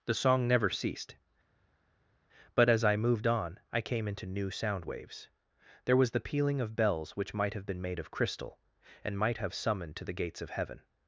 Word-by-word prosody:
The 115 - +1
song 130 +1 +4
never 120 -6 +5
ceased, - - -4 1.4
but 120 -1 +8
as 115 -1 +6
I 105 -1 +5
moved 115 0 +2
on 105 -6 0
I 115 - +2
came 115 -1 -2
into 100 -1 -5
new 95 +1 -3
sound 95 -2 -2
waves. - - -9 0.6
There 125 0 +6
was 130 -2 +5
the 120 - +1
pealing 145 0 0
of 110 -3 -3
bells 100 -9 +1
which 100 0 -4
might 100 0 +1
have 100 -3 -7
been 95 -3 -5
made 90 -1 -4
of 80 - -9
crystal, - - -3 0.4
and 100 -2 -3
might 110 +2 +2
have 95 -4 -4
summoned 90 -9 -2
to - - -8
the - - -6
gates 85 - -4
of - - -7
heaven. - - -5
105 Hz, 200 wpm, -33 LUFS, 95-120 Hz, 1.4 s, but